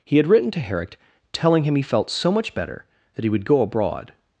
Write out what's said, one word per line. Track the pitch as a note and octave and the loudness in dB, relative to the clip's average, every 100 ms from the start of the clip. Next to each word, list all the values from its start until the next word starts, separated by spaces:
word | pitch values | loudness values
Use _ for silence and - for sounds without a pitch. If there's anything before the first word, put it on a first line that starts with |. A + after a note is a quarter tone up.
He | _ C#3+ | _ 2
had | D#3 | 4
written | A3+ A#3 | 2 2
to | F3+ | -6
Herrick | G#2+ F2 E2+ - _ _ _ | -4 -6 -6 -14 _ _ _
telling | - E3 E3 | 0 2 4
him | D3 | 2
he | C#3+ | 0
felt | C#3 A#2 - | 0 -2 -2
so | - F3 | -2 -2
much | G#3+ A3 | -2 -4
better | - E2 - _ _ _ | -8 -8 -10 _ _ _
that | - | -6
he | A2 | -2
would | G#2 | -2
go | G2 C#3+ | 2 2
abroad. | G#2 A2+ F#2+ C2+ - _ _ _ | 2 -2 -2 -4 -12 _ _ _